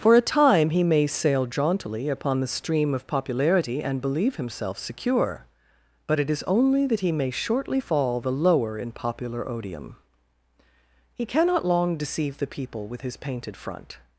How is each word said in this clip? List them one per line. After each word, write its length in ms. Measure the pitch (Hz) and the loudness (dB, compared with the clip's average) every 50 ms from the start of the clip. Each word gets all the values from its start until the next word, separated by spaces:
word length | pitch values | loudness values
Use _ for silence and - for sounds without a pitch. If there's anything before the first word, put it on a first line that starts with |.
For 140 | - 220 233 | 6 8 6
a 40 | 240 | 6
time 500 | 233 - - 294 294 277 214 165 151 160 | 6 4 2 4 6 6 6 6 4 4
he 120 | 156 180 175 | 2 2 4
may 220 | 170 160 151 147 | 4 4 4 2
sail 400 | 147 - - - 147 139 135 131 | 2 0 0 2 2 2 2 0
jauntily 640 | 120 - 143 143 160 180 196 - 113 107 110 131 147 | -2 -2 0 0 0 0 0 -2 -6 -6 -4 -2 -4
upon 300 | 139 - - 143 135 131 | -4 -2 0 0 0 2
the 80 | 131 | 0
stream 480 | 123 - - - - 160 156 151 147 139 | -2 -4 -6 -2 0 2 2 2 2 0
of 100 | 123 - | -2 -4
popularity, 800 | - 156 135 - - 123 123 139 160 190 185 120 120 120 147 151 | -2 -2 -2 -2 -2 -2 0 2 4 4 2 2 0 -4 -4 -2
and 180 | 139 135 131 | -2 -2 -2
believe 360 | 120 139 135 151 196 262 254 | -2 -2 0 0 0 0 0
himself 420 | - 131 120 - - 113 95 101 - | -2 -6 -6 -6 -4 -4 -4 -4 -6
secure, 680 | - - 123 - - 240 262 233 143 98 82 - - _ _ _ _ _ _ _ _ _ _ _ _ | -8 -12 -10 -4 -2 0 2 2 0 0 -4 -10 -14 _ _ _ _ _ _ _ _ _ _ _ _
but 120 | - 151 147 | -2 0 0
it 80 | 143 | 2
is 140 | 135 156 143 - | 0 -2 -4 0
only 400 | - 185 226 262 269 269 277 277 | 0 2 2 4 4 2 2 2
that 140 | 262 240 - | 0 0 0
he 100 | 190 180 | 0 0
may 180 | 160 151 135 131 | 0 0 0 -2
shortly 500 | 127 - - - 226 269 - - 262 | -2 -4 -2 0 0 -2 0 0 -2
fall 440 | 269 - - 160 147 135 123 120 123 | -2 0 2 2 2 2 2 0 0
the 100 | 117 131 | 0 -2
lower 460 | 131 139 160 180 175 143 117 110 110 | -2 2 4 4 4 4 2 0 -4
in 160 | 107 110 117 - | -6 -8 -8 -8
popular 520 | - - 120 117 - 123 117 120 120 - | -4 -4 -4 -4 -4 -8 -6 -6 -6 -6
odium. 520 | - 120 117 101 98 85 76 67 57 110 _ _ _ _ _ _ _ _ _ _ _ _ _ _ _ _ _ _ _ _ _ _ _ _ | -6 -6 -6 -6 -8 -8 -8 -10 -12 -16 _ _ _ _ _ _ _ _ _ _ _ _ _ _ _ _ _ _ _ _ _ _ _ _
He 120 | - 240 | -8 -6
cannot 400 | - - 294 339 349 359 - - | -2 2 2 2 2 2 0 0
long 320 | 180 175 175 175 175 170 | 0 2 2 2 0 -2
deceive 400 | 151 147 - - - 151 143 135 | -2 -4 -6 -4 -4 -4 -4 -2
the 100 | - 143 | -6 -6
people 400 | - - - 131 123 - 110 104 | -6 -4 -8 -8 -6 -8 -10 -8
with 140 | 104 120 - | -8 -10 -8
his 160 | - 127 - | -8 -8 -8
painted 400 | - - 143 127 123 - - 101 | -8 -8 -8 -8 -6 -8 -10 -12
front. 400 | - - - 87 90 - - - - _ _ _ | -10 -10 -10 -10 -10 -14 -18 -20 -20 _ _ _